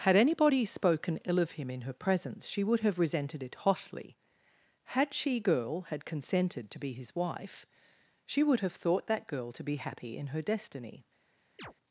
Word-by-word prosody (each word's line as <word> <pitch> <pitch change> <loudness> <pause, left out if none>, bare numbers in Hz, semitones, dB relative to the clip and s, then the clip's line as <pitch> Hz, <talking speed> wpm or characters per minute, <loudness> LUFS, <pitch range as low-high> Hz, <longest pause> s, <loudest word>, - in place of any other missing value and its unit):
Had 190 -1 +6
anybody 275 +2 +6
spoken 170 -5 +1
ill 175 0 +1
of 170 -2 +3
him 140 -5 -7
in 130 0 -6
her 130 +2 -6
presence 190 +7 -1
she 200 - -1
would 230 +3 +3
have 210 -4 +2
resented 150 -4 0
it 125 - -9
hotly. 195 -1 -1 0.8
Had 285 +2 +3
she 265 -5 +1
girl 165 - +1
had 150 -4 -7
consented 155 - -2
to - - -7
be 140 -2 -5
his 125 +6 -12
wife, 175 +3 -5 0.6
she 285 - +1
would 285 -6 +5
have 185 -3 -1
thought 180 +3 0
that 220 -1 -1
girl 125 -5 -5
to - - -10
be 145 0 -2
happy 120 -4 -8
in 145 - -6
her 155 +4 -3
destiny. 155 - -5
175 Hz, 180 wpm, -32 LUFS, 140-210 Hz, 0.8 s, Had